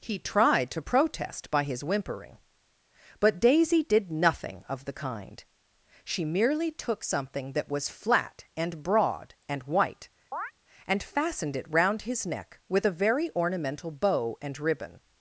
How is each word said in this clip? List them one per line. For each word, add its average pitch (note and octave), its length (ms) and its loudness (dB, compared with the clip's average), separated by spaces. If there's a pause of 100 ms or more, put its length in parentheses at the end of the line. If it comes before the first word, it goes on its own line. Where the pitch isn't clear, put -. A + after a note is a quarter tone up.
He G#3 180 -6
tried G3+ 520 2
to E3 100 -4
protest - 680 0
by C#3+ 120 2
his C#3 200 -4
whimpering. C#3+ 560 -4 (800)
But G#3 200 4
Daisy D#4 440 6
did G#3 280 2
nothing D#3 560 0
of C3+ 180 -6
the C#3 80 -6
kind; A2+ 500 -8 (600)
she - 220 -4
merely C4+ 460 2
took - 340 -6
something C3+ 480 -4
that C#3+ 160 -2
was C#3+ 220 -4
flat - 560 0 (100)
and E3 260 -4
broad D#3 520 0 (140)
and C#3 160 -4
white, C#3+ 440 -2 (800)
and G3 160 0
fastened C#4+ 540 -4
it - 120 -6
round F3+ 340 2
his A#3 240 -6
neck B2 320 -8 (100)
with G3 160 0
a G#3 60 4
very A3+ 440 0
ornamental E3+ 560 -2
bow C#3+ 500 0
and C#3 180 -8
ribbon. C3+ 420 -4 (200)